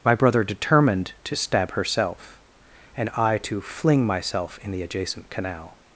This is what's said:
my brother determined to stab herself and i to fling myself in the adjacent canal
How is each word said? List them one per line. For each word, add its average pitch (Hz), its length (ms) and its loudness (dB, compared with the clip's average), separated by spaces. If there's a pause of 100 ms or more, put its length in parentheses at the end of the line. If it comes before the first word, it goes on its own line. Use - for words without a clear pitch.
my 120 120 6
brother 117 280 4
determined 101 680 2 (120)
to - 100 -6
stab 98 360 0
herself - 720 -4 (560)
and 120 180 -2
i 110 240 2
to 101 220 -6
fling 143 440 2
myself 92 580 -4
in 104 80 -6
the 92 100 -4
adjacent 87 480 -6
canal 87 480 -8 (180)